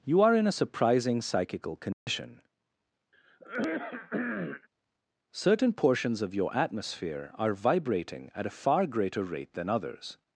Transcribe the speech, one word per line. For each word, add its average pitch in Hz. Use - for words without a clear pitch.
You 165
are 226
in 220
a 202
surprising 120
psychical 90
condition. -
Certain 220
portions 120
of 92
your 95
atmosphere 90
are 110
vibrating 101
at 101
a 104
far 165
greater 110
rate 80
than 87
others. 92